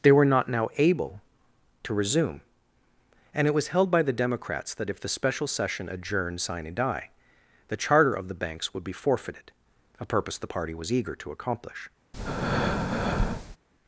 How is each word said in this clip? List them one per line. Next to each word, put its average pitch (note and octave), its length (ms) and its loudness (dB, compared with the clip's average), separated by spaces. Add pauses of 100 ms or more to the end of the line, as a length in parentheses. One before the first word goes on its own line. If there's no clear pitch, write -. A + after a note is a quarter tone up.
They C#3+ 100 10
were C#3+ 140 8
not C3+ 240 4
now A2+ 280 0
able C#3+ 440 2 (640)
to - 100 -4
resume, G#2 480 0 (920)
and D3 140 2
it D3 60 2
was D3 160 0
held F#3 220 2
by E3+ 100 4
the C#3 120 2
Democrats A#2+ 600 -2
that G#2 160 -6
if G2 100 -6
the - 80 -8
special C3 400 -2
session F#2+ 420 -4
adjourned F#2 520 -4
sine E2+ 320 -6
die A2 360 -2 (580)
the A2 100 -4
charter D3 360 6
of F#2 140 -4
the F#2+ 60 -6
banks E2 400 -6
would F#2 100 -6
be F#2 80 -8
forfeited, - 600 -2 (480)
a - 60 -10
purpose F#2+ 320 0
the F#2 100 -8
party E2 280 -4
was E2 180 -6
eager G#2 240 0
to - 160 -12
accomplish. - 580 -8 (2000)